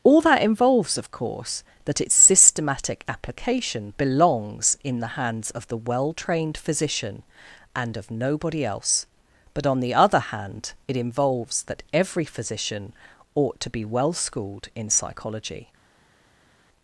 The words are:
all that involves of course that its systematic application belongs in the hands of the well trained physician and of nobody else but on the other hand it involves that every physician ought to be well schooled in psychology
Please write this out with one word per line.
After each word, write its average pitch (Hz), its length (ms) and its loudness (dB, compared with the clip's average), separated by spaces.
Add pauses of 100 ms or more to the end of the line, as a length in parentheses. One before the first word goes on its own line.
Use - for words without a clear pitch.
all 285 180 10
that 311 200 4
involves 226 560 4
of - 140 -10
course 107 500 -8 (240)
that - 160 -2
its - 140 2
systematic - 920 4
application 123 920 -6
belongs 131 880 2
in 123 160 -2
the 110 140 -6
hands 117 360 -4
of - 200 -10
the 120 80 -4
well 123 360 -2
trained 160 460 -4
physician 143 640 -4 (520)
and 120 220 -4
of 110 140 -12
nobody 151 520 -2
else - 440 -4 (480)
but 143 120 -2
on 131 140 2
the 123 140 -2
other 165 260 6
hand 104 520 -10 (140)
it 131 120 -2
involves 123 640 -2
that - 200 -10 (120)
every 175 320 0
physician 107 680 -8 (420)
ought 143 260 0
to - 100 -6
be 110 160 -6
well 123 260 0
schooled 104 640 -8
in 214 160 -8
psychology - 760 -4 (1160)